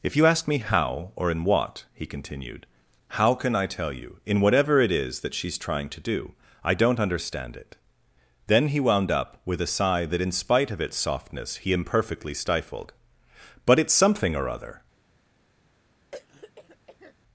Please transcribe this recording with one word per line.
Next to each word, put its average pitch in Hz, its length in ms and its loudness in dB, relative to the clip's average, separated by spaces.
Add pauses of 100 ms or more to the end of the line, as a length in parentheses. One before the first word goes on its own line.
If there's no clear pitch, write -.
If 156 140 -2
you 156 100 6
ask 160 220 2
me 147 120 0
how, 82 580 -2
or 87 120 0
in 82 140 -2
what," 87 480 0
he - 140 -8
continued, 67 640 -12 (500)
"how 110 160 4
can 127 220 -2
I 98 100 0
tell 85 260 -6
you? 62 360 -14
In 104 140 4
whatever 135 380 6
it 113 120 4
is 67 300 -2
that 71 120 -6
she's - 240 -6
trying 73 320 -4
to - 120 -14
do. 104 340 -6 (320)
I 110 80 2
don't 117 260 4
understand 76 560 -4
it." - 220 -20 (720)
Then 120 200 4
he 143 120 -2
wound 101 300 4
up 69 360 -2
with 87 160 -2
a 82 100 -2
sigh 90 320 0
that, 85 160 -2
in 92 120 0
spite 131 380 0
of 82 120 -6
its - 160 -6
softness, 67 580 -6
he 95 160 -4
imperfectly 85 600 -2
stifled. 71 580 -4 (720)
"But 135 160 6
it's 156 140 0
something 185 420 2
or 65 140 -2
other!" 57 320 -12 (2500)